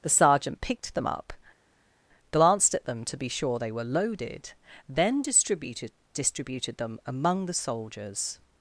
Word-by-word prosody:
The 160 - -6
Sergeant 140 -1 +6
picked 255 -2 -6
them - - -2
up, - - -5 1.0
glanced 175 +5 +6
at - - -3
them 120 -2 -7
to - - -5
be 130 -2 -6
sure 120 0 -2
they 115 -2 -5
were 115 +1 -6
loaded; 190 - -4 0.3
then 205 - +2
distributed 160 - +2 0.2
distributed 130 -4 -2
them 115 -1 -7
among 170 +8 -1
the 180 - -6
soldiers. 110 - -5
135 Hz, 145 wpm, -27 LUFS, 115-180 Hz, 1.0 s, Sergeant